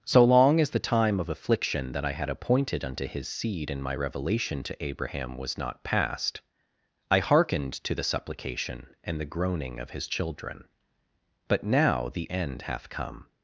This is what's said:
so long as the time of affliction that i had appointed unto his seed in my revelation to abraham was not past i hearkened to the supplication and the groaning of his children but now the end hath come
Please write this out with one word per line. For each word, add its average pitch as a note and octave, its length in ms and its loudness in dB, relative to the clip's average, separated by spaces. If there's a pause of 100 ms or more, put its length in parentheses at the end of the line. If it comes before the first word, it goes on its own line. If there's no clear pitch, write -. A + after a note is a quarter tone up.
so B2 200 8
long B2+ 360 8
as D3+ 120 2
the A#2 80 0
time G#2+ 400 2
of E2 100 -2
affliction D#2 600 0
that C#2+ 140 -2
i C#2+ 60 0
had C#2+ 180 -2
appointed E2 540 0
unto C2 240 -4
his C#2 200 -6
seed E2+ 420 -4
in C#2 120 -4
my C2+ 140 -4
revelation C#2+ 720 -2
to - 200 -8
abraham C2 540 -6
was C2 200 -6
not B1+ 260 -8
past - 580 -4 (720)
i F#2+ 80 6
hearkened F#2 540 2 (100)
to D#2+ 120 -2
the D2 80 -4
supplication - 840 -6 (160)
and E2 160 -4
the D2+ 60 -2
groaning D#2 540 -2
of A#1+ 120 -8
his - 160 -6
children - 580 -6 (840)
but - 160 2
now G#2 460 2
the - 200 -6
end D#2+ 340 -2
hath - 260 -6
come - 400 -8 (140)